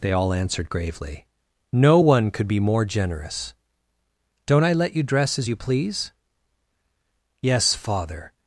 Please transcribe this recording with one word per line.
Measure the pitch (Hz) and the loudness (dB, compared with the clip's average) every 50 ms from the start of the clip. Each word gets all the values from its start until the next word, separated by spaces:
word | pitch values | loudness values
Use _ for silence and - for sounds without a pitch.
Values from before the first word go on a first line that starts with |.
they | - 98 | 0 0
all | 95 92 92 92 92 | 0 2 2 0 0
answered | 90 92 95 - - 87 - | -2 -2 -4 -4 -6 -6 -6
gravely, | - 87 85 82 80 - - 73 73 - _ _ _ _ _ _ _ _ _ _ | -6 -6 -6 -6 -8 -10 -12 -12 -12 -14 _ _ _ _ _ _ _ _ _ _
"no | - 123 135 147 160 | 2 4 6 6 6
one | 175 165 151 135 120 110 107 | 6 6 6 6 4 4 0
could | - - 107 | -2 -2 -2
be | 101 110 101 | 0 0 2
more | 101 104 107 113 110 | 2 2 2 0 0
generous!" | 101 - 107 95 87 85 76 78 80 - - - - - _ _ _ _ _ _ _ _ _ _ _ _ _ _ _ _ _ _ | -2 -2 -2 -2 -2 -4 -8 -10 -10 -10 -12 -12 -12 -16 _ _ _ _ _ _ _ _ _ _ _ _ _ _ _ _ _ _
"Don't | - 143 147 160 | 2 4 4 4
I | 170 170 | 4 2
let | 165 170 175 - | 0 0 0 0
you | 160 147 | -2 -2
dress | - 135 139 143 135 - | 0 2 0 0 0 -2
as | - 127 120 | -4 -4 -4
you | 117 | -4
please?" | - - 131 131 131 165 208 202 - - - _ _ _ _ _ _ _ _ _ _ _ _ _ _ _ _ _ _ _ _ _ _ _ _ _ _ | -4 -2 -2 -2 0 -2 -4 -6 -8 -10 -10 _ _ _ _ _ _ _ _ _ _ _ _ _ _ _ _ _ _ _ _ _ _ _ _ _ _
"Yes, | - 127 127 120 - - - | -2 0 0 2 2 0 -2
father!" | - - 113 101 95 87 78 80 78 - - _ _ _ | -2 -4 -4 -4 -4 -4 -6 -10 -14 -16 -18 _ _ _